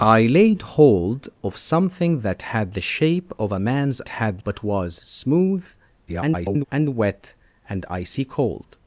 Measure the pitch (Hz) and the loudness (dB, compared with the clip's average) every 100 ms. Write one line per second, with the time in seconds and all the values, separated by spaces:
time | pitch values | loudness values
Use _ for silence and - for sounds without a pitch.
0 | 110 113 113 156 220 208 - - 147 98 | 6 6 6 6 4 2 -2 6 6 6
1 | 90 131 - _ 101 - - 160 185 - | 2 -4 -10 _ -8 -6 -2 0 0 0
2 | 170 156 107 92 - 113 98 98 - - | 0 0 -2 -4 -4 -4 -4 -4 -6 0
3 | 156 175 175 - 104 98 104 139 139 127 | 0 0 -4 -6 -4 0 0 0 -2 -4
4 | - - 110 95 - - 104 101 87 - | -8 -4 -4 -4 -8 -6 -4 -2 -4 -8
5 | - - 127 165 190 190 - _ _ _ | -8 -6 0 2 2 -2 -6 _ _ _
6 | - 85 147 120 90 147 139 135 151 120 | -10 -4 -2 -2 -2 -4 -2 -2 -2 0
7 | 104 - - _ _ _ - 98 - 92 | -2 -4 -18 _ _ _ -8 -8 -6 -8
8 | 92 - 131 - 120 60 - _ | -6 -6 -6 -2 -2 -4 -14 _